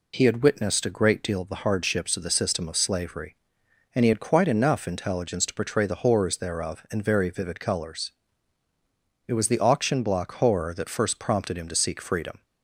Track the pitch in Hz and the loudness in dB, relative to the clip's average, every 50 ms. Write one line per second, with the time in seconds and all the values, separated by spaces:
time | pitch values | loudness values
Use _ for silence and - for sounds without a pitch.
0 | _ _ - - 131 120 110 117 127 143 - - 107 98 - - - 98 92 - | _ _ 2 4 4 4 4 6 2 2 2 2 -2 -2 -2 -2 -2 -4 -2 4
1 | 110 107 104 - - - 101 92 90 - 95 - - 110 101 92 82 - - 90 | 4 4 4 2 0 -4 -2 -4 -4 -6 -8 -2 0 0 0 2 0 -2 -2 -2
2 | 85 - - 92 82 87 - - - 90 - - 87 80 80 - - - 101 90 | -2 -4 -6 -6 -4 -2 -2 0 0 0 -2 -4 -6 -4 -2 -2 0 0 0 -2
3 | 87 82 - 80 78 80 _ _ _ _ _ _ _ _ _ _ _ _ _ 127 | -4 -6 -8 -10 -12 -12 _ _ _ _ _ _ _ _ _ _ _ _ _ 4
4 | 120 113 110 - - - - 160 196 170 117 107 123 151 139 - - - 87 87 | 4 4 4 2 0 2 2 4 4 4 2 2 2 2 2 0 -2 -8 -8 -6
5 | - 104 92 90 87 - - 90 - - - - 104 - - 110 104 95 104 - | -4 -4 -4 -4 -4 -6 -2 -4 -4 -4 -2 -6 -6 -2 0 0 0 0 -2 0
6 | - 123 117 107 95 85 - - 92 90 85 82 82 80 82 - - _ - 110 | 2 4 4 4 2 0 -2 -4 -6 -6 -4 -4 -6 -6 -8 -10 -12 _ -6 -2
7 | 101 113 107 101 92 90 - - 95 87 85 - - 117 98 85 78 80 80 - | 0 2 2 2 2 0 -2 -4 -6 -6 -6 -6 -4 -4 -2 -2 -4 -10 -10 -10
8 | - - _ _ _ _ _ _ _ _ _ _ _ _ _ _ _ _ _ _ | -10 -10 _ _ _ _ _ _ _ _ _ _ _ _ _ _ _ _ _ _
9 | _ _ _ _ _ - 123 110 107 - 120 - 98 117 135 - - - 147 131 | _ _ _ _ _ -4 -2 0 2 2 2 4 4 4 4 4 2 -2 0 0
10 | 113 107 98 90 87 - - - 131 120 104 90 80 82 85 98 87 - - - | 0 0 0 -2 -2 -6 -2 2 4 4 4 2 -2 -4 -6 -6 -8 -6 -2 -2
11 | 113 95 - _ - - 110 98 90 - 90 85 82 82 82 - - - 80 - | -2 -2 -2 _ -2 0 0 0 0 -4 -6 -6 -6 -4 -2 -2 -2 -2 -4 -8
12 | - - 95 87 76 - - - _ _ _ _ | -4 -4 -4 -2 -2 -6 -12 -14 _ _ _ _